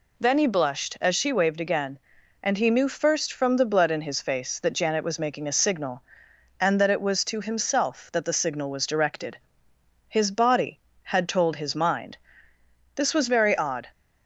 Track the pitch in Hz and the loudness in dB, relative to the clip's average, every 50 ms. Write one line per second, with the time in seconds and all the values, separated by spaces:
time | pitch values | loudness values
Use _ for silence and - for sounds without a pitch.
0 | _ _ _ _ 233 240 269 294 302 262 202 185 160 143 139 - - - - - | _ _ _ _ 2 2 4 4 4 4 4 4 2 2 0 -4 -8 -8 -6 -2
1 | - 180 180 - - 285 269 208 170 160 156 160 170 160 170 151 143 135 139 - | 0 0 0 0 -2 0 2 2 2 2 0 -2 -4 -2 -2 -2 -2 -4 -10 -14
2 | _ _ _ - _ _ _ _ - 202 202 190 226 226 226 247 277 269 - - | _ _ _ -20 _ _ _ _ -2 -2 0 2 2 2 4 2 2 0 -2 2
3 | - 302 311 294 - - - - 262 247 254 254 262 214 208 190 175 160 160 156 | 2 2 2 2 -2 -6 -2 -2 0 2 2 2 2 2 4 4 4 4 2 -2
4 | 156 147 139 - - - 135 127 127 - - - - 170 170 - 175 156 156 156 | -4 -4 -6 -6 -4 -4 -4 -4 -4 -8 -10 -2 -2 -2 0 0 -2 0 0 -2
5 | 147 165 160 - 156 151 143 143 151 147 139 - - 208 190 156 147 131 123 127 | -2 -4 -4 -4 -6 -6 -6 -6 -6 -4 -2 0 0 0 -2 -2 -6 -8 -8 -12
6 | _ _ - - - _ _ _ _ _ _ _ 185 196 196 196 202 196 202 - | _ _ -20 -20 -20 _ _ _ _ _ _ _ 0 2 4 4 4 4 2 0
7 | 196 196 196 190 - - 226 220 202 214 226 220 - - - 254 185 131 - - | 0 -2 -2 -2 -4 -4 -6 -6 -4 -4 -4 -4 -4 0 0 0 0 -2 -4 -10
8 | - - - 175 - - 160 - - 170 143 147 143 139 139 139 - - 156 156 | -20 -4 -4 -4 -2 -2 -4 -2 -2 -2 -2 -4 -6 -6 -4 -6 -4 -2 0 0
9 | 156 147 - - - 117 - - _ _ _ _ _ _ _ _ _ _ _ _ | 0 0 -2 -6 -12 -12 -12 -14 _ _ _ _ _ _ _ _ _ _ _ _
10 | _ _ - 220 214 196 196 - 233 247 254 220 151 - - _ _ _ _ _ | _ _ 0 0 0 0 2 2 4 4 4 2 0 -4 -8 _ _ _ _ _
11 | _ - - 185 180 - - 185 175 165 151 143 156 143 - 151 160 170 147 120 | _ 0 0 0 0 2 2 2 2 2 0 -2 -6 -6 -2 0 0 0 0 -2
12 | - - - _ _ _ - - - _ _ _ _ _ _ _ _ _ _ - | -6 -12 -18 _ _ _ -20 -20 -20 _ _ _ _ _ _ _ _ _ _ -4
13 | 285 - - 320 254 233 247 233 214 208 202 - 156 143 131 123 117 - _ _ | -2 0 0 0 0 2 2 2 4 2 2 0 0 -2 -4 -6 -10 -14 _ _
14 | _ _ _ _ _ | _ _ _ _ _